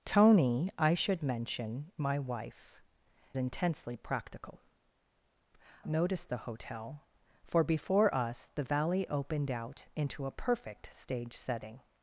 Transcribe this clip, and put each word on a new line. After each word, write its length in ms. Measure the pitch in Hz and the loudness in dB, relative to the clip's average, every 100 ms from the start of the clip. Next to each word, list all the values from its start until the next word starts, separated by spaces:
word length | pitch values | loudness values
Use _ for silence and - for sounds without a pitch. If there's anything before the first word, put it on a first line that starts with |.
Tony, 640 | - 202 214 208 127 120 180 - | 2 8 10 10 6 2 -2 2
I 160 | 156 | 2
should 300 | 175 - 180 | 4 0 0
mention, 680 | 147 117 113 - 110 120 156 - | 0 -2 -4 -6 -4 -6 -8 -4
my 180 | 143 143 | -2 -2
wife. 560 | 127 117 110 - - - _ _ _ _ _ 131 | -2 -6 -8 -14 -20 -20 _ _ _ _ _ -4
Intensely 600 | 127 - 180 156 - 120 | -2 0 -2 -2 -8 -10
practical. 640 | - 123 - - - - _ _ _ _ _ _ _ _ _ _ - - 156 | -4 -6 -6 -14 -14 -18 _ _ _ _ _ _ _ _ _ _ -20 -14 -4
noticed 440 | 156 175 185 - | 0 0 -2 -4
the 80 | 120 | -6
hotel, 680 | - 113 - 113 113 147 _ _ _ _ - | -6 -10 -10 -10 -10 -12 _ _ _ _ 0
for 180 | 170 | 2
before 500 | 156 160 - 196 214 | 2 0 2 4 4
us 380 | 131 117 120 - - | 2 -2 -6 -8 -6
the 80 | |
valley 440 | 127 147 160 185 - | 0 0 2 0 0
opened 420 | 143 139 151 139 | -4 -2 -2 -2
out 340 | 120 117 - - - | -4 -6 -12 -10 -4
into 300 | 143 - 135 | -4 -2 -6
a 60 | |
perfect 640 | - - 240 - 104 - | -4 -2 -2 -4 -14 -16
stage 420 | - - 127 120 - | -16 -6 -6 -6 -8
setting. 440 | - 117 110 123 _ _ | -4 -4 -6 -16 _ _